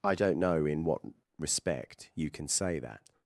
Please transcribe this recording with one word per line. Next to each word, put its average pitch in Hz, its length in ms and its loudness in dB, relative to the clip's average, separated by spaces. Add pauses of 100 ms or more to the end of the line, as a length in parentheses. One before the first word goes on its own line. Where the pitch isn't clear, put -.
"I 98 120 4
don't 90 240 4
know 85 260 4
in 76 180 0
what 82 180 0 (360)
respect - 760 -4
you 78 140 -2
can 73 180 -8
say 87 320 -2
that?" 60 220 -12 (240)